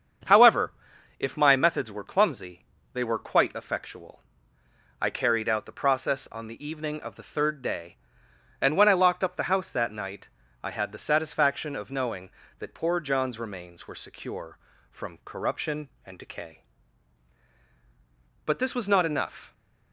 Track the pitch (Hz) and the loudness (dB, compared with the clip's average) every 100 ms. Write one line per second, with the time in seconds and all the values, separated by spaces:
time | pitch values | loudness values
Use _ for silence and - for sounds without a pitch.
0 | _ _ - 208 240 131 90 _ - - | _ _ 6 10 10 8 -2 _ -20 -20
1 | _ _ 135 - 147 135 165 160 113 104 | _ _ -4 4 6 8 4 2 -4 -8
2 | 98 - 190 113 90 87 _ _ _ 127 | -2 2 2 0 -12 -14 _ _ _ -6
3 | 117 113 - 175 135 117 - 104 - 90 | -2 -2 2 2 2 -4 -6 -6 -6 -14
4 | 85 - _ _ _ _ _ _ _ _ | -16 -20 _ _ _ _ _ _ _ _
5 | 104 - 123 113 110 110 - - 143 131 | -4 0 0 0 0 -2 -4 -2 0 2
6 | 156 135 - 113 113 113 147 156 151 151 | 0 -4 -6 -10 -10 -10 -10 -8 -6 -6
7 | 117 104 - 151 151 151 123 92 85 - | -10 -12 -10 -2 -2 -2 -4 -4 -8 -20
8 | _ _ _ _ _ _ 135 160 208 185 | _ _ _ _ _ _ 0 4 4 6
9 | 185 175 180 - 135 190 - 127 117 107 | 4 2 -4 -4 -2 -2 -2 -4 -4 -4
10 | 95 101 - _ _ _ 98 107 101 104 | -8 -10 -18 _ _ _ -8 -4 -6 -6
11 | - 151 151 - 143 - 151 139 101 135 | -2 0 0 0 0 0 -8 -8 -6 -4
12 | 123 98 95 - - _ 104 - 165 175 | -4 -4 -10 -20 -20 _ -12 -4 -2 -2
13 | 143 135 131 113 110 95 87 87 - 92 | 0 0 0 -4 -8 -8 -12 -16 -14 -12
14 | - - 131 98 82 - _ _ _ - | -14 -12 -8 -8 -8 -14 _ _ _ -10
15 | 98 82 - 98 110 - - 151 147 _ | -10 -10 -14 -4 -4 -2 -6 -6 -8 _
16 | - 92 - - 82 82 _ _ _ _ | -18 -16 -14 -12 -12 -16 _ _ _ _
17 | _ _ _ _ _ _ _ _ _ _ | _ _ _ _ _ _ _ _ _ _
18 | _ _ _ _ - 151 247 254 196 196 | _ _ _ _ -4 -2 0 -2 2 2
19 | 165 147 98 - - _ _ _ _ | 2 -2 -4 -8 -20 _ _ _ _